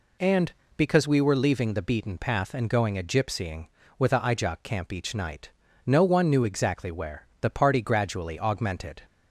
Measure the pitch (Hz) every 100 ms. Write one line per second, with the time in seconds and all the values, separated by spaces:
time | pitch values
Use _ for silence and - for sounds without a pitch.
0 | _ _ 185 190 170 _ _ - 151 160
1 | 143 147 143 139 143 131 113 101 92 117
2 | 107 90 - 110 95 131 113 120 110 98
3 | 87 131 - - 85 80 82 _ _ _
4 | 131 127 120 117 98 80 - 104 85 90
5 | - 110 85 - - _ _ _ - 139
6 | 185 180 175 139 113 95 107 87 92 85
7 | 80 73 _ _ - - 143 131 107 110
8 | 101 95 82 80 110 104 107 90 80 -
9 | - _ _